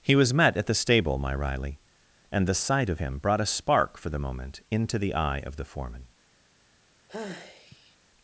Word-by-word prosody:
He 140 - +5
was 135 -3 +5
met 165 +4 +6
at 105 - -1
the 115 - 0
stable 110 - +3
my 70 0 -4
Riley, 70 0 -6 0.5
and 95 -3 +1
the 95 - +1
sight 135 +7 +1
of 85 -1 -4
him 70 -4 -6
brought 105 +6 +1
a 105 - -1
spark - - +2
for - - -8
the 75 - -5
moment 65 0 -9
into 115 +1 -1
the 100 -3 -2
eye 70 -3 -1
of - - -12
the - - -8
foreman. 65 -2 -12
80 Hz, 180 wpm, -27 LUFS, 70-110 Hz, 0.5 s, met